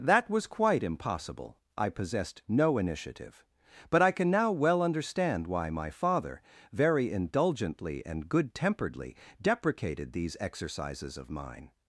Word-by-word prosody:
That 230 - +6
was 220 0 +1
quite 220 - +3
impossible; 80 -5 -6 0.2
I - - 0
possessed - - -5
no 150 +4 +4
initiative. 90 -5 -6 0.5
But 165 +2 +7
I 185 +1 +8
can 180 -1 +1
now 220 +4 +4
well 175 -1 +4
understand 160 - 0
why 85 -2 -2
my 80 -1 -5
Father, 175 - -1 0.3
very 145 -5 +3
indulgently 85 - -1
and 80 -2 -7
good 140 - +1
temperedly, 70 - -2 0.3
deprecated 60 - -1
these 85 -3 -4
exercises 70 -1 -7
of 65 -1 -14
mine. 70 -4 -11
125 Hz, 135 wpm, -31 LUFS, -, 0.5 s, I